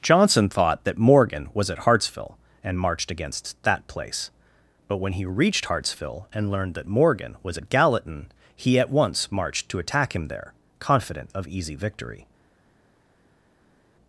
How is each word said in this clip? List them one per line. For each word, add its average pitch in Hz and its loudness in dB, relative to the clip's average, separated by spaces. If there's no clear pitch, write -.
Johnson 165 6
thought 82 0
that - -4
Morgan 113 6
was 101 -2
at 87 -6
Hartsville, - 0
and 92 -4
marched 90 -2
against 82 -10
that - 0
place. - -10
But 101 -2
when 95 -2
he 95 -4
reached 101 0
Hartsville 78 -6
and 104 -2
learned 95 -2
that 80 -10
Morgan 104 0
was 87 -6
at 82 -10
Gallatin, 117 0
he 127 2
at 123 2
once 127 0
marched 90 -4
to 98 -4
attack 139 -2
him 80 -4
there, - -12
confident 98 -2
of 95 -6
easy 80 -6
victory. 65 -8